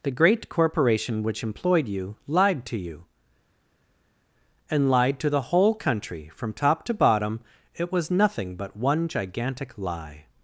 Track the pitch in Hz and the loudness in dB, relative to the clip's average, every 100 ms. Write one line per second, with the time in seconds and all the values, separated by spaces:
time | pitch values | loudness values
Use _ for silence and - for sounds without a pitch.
0 | 143 131 170 226 - - 160 160 127 110 | -4 4 4 4 -2 0 0 4 2 2
1 | - 110 107 107 113 - 180 175 120 98 | 0 -2 -2 -4 -6 -4 2 2 0 -6
2 | 92 104 - 165 196 156 - 110 87 80 | -6 -10 -4 0 2 0 -6 -6 -6 -12
3 | - _ _ _ _ _ _ _ _ _ | -18 _ _ _ _ _ _ _ _ _
4 | _ _ _ _ _ _ _ 151 139 127 | _ _ _ _ _ _ _ 2 4 4
5 | 127 139 147 139 123 175 202 214 151 110 | 2 0 0 -2 2 4 4 2 -2 -2
6 | - 82 76 - 113 - 143 160 - 220 | -4 -12 -12 -8 -8 0 0 0 -4 2
7 | 135 107 107 113 _ _ _ - 175 180 | 4 4 0 -4 _ _ _ -8 -2 -2
8 | 156 180 208 - 92 90 98 104 127 156 | 0 2 2 0 -6 -6 -10 -2 0 0
9 | 165 127 95 104 123 131 135 - 92 85 | -2 -4 -6 -4 -4 -6 -10 -6 -6 -4
10 | 78 73 _ _ | -8 -16 _ _